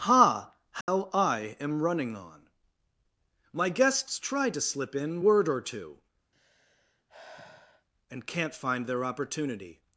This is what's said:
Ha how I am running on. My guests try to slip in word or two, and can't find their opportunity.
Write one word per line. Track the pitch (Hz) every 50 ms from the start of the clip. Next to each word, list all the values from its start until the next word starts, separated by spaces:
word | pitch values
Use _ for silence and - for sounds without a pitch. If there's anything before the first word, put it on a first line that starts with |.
| -
Ha | 190 247 254 240 156 113 101 - - _ _ _ _
how | - - - - 185 190 196 196 -
I | 190 196 160 123 110 107 107 - -
am | 143 147 151 151
running | 151 170 175 160 135 117 110
on. | 101 90 82 80 76 - _ _ _ _ _ _ _ _ _ _ _ _ _ _ _ _ _ _ _ _ _ -
My | 156 180 185
guests | 165 - 262 269 262 - - - -
try | - - - 262 277 277 240
to | 170 147
slip | - - - 139 135 - -
in | 139 143 156 165 175
word | 170 208 214 208 190 156
or | 139 123
two, | 110 - - 104 87 76 71 _ _ _ _ _ _ _ _ _ _ _ _ _ _ _ _ _ _ _ _ _ _ _ - - - - - - - - - - - _ _ _ _ _ _ _ _ _
and | 127 127 117
can't | - - 170 165 151 -
find | - - 131 127 123 120
their | 117 127 123 127
opportunity. | 127 123 147 139 135 - 156 151 139 117 98 95 87 80 _ _ _ _